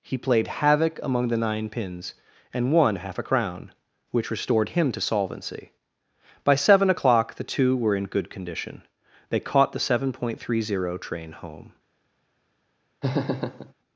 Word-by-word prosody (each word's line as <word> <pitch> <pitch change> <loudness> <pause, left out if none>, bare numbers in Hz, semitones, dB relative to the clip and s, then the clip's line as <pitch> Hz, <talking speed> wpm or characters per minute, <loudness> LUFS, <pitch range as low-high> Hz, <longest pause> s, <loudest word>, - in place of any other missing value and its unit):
He 130 - -4
played 120 -3 +2
havoc 150 +2 +2
among 125 -2 0
the 115 -1 0
nine 110 -1 -2
pins, 90 -6 -7 0.4
and 125 +3 0
won 150 -11 +5
half 95 0 -8
a - - -3
crown, 110 -9 -2 0.4
which 120 -2 -1
restored 110 -1 +1
him 165 -6 +1
to - - -6
solvency. 100 -4 -3 0.7
By 140 - +6
seven 195 +8 +6
o'clock 120 -10 +3
the - - -6
two 130 -2 +1
were 110 -4 +1
in 100 0 -2
good 100 +1 -3
condition. 90 -3 -8 0.5
They - - +1
caught 135 0 +3
the - - -5
seven 135 +1 +1
point 120 -2 -5
three 115 -2 -1
zero 95 -4 -2
train 80 -3 -9
home. - - -14
115 Hz, 150 wpm, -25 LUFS, 100-135 Hz, 0.7 s, By